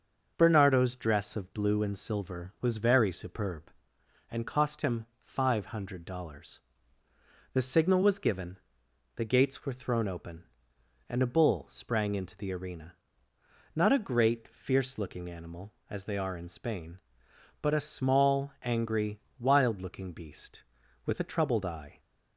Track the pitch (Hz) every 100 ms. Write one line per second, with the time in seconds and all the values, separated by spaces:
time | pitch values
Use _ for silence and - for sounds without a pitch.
0 | _ _ _ - 165 160 143 131 127 -
1 | 113 107 - 107 92 - 104 104 104 98
2 | - 104 92 87 90 _ 123 107 117 127
3 | 104 - 95 - 101 82 - - _ _
4 | _ _ _ 117 117 147 147 - 143 117
5 | 110 _ _ - 131 113 98 110 95 90
6 | 82 92 82 76 - - _ _ _ _
7 | _ _ _ _ _ 131 - 160 160 185
8 | 196 - 123 95 87 92 _ _ _ _
9 | _ - 110 127 135 - - 123 - 117
10 | 104 90 - 85 - _ _ _ _ _
11 | _ 123 123 156 151 87 - - - 113
12 | 104 101 92 - 98 92 90 85 80 -
13 | _ _ _ _ _ _ _ 156 185 269
14 | 196 120 113 117 - - - 135 127 -
15 | 98 90 87 85 82 85 101 _ _ 104
16 | 104 101 95 87 87 - 123 101 82 90
17 | _ _ _ _ - _ 151 151 - -
18 | 131 135 139 139 139 _ 123 117 113 110
19 | 107 104 _ _ 120 139 123 101 90 -
20 | 95 82 80 - - - _ _ _ _
21 | - - 175 - 147 117 92 80 73 -
22 | _ _ _